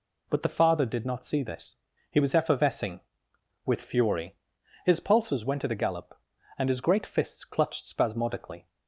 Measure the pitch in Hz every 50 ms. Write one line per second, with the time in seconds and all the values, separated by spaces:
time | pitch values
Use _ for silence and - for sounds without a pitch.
0 | _ _ _ _ _ _ - 151 - 156 - - 165 165 165 147 135 110 120 120
1 | 110 127 127 123 - - - 147 127 98 82 - - - - _ _ _ _ _
2 | _ _ _ 143 143 131 - 165 - - 147 120 147 139 - - - 98 90 -
3 | _ _ _ _ _ _ _ _ _ _ _ _ _ - 120 - - - - 123
4 | 117 107 95 85 82 90 _ _ _ _ _ _ _ _ _ _ _ 180 175 -
5 | - - 208 233 - - 143 117 104 120 139 147 - 123 117 98 117 98 90 87
6 | - _ - _ _ _ _ _ _ _ - - 131 131 131 127 - 165 190 214
7 | - - - - 143 - - - - _ - - 147 - - - - - - -
8 | 127 110 107 113 117 120 101 92 - - 85 92 _ _ _ _ _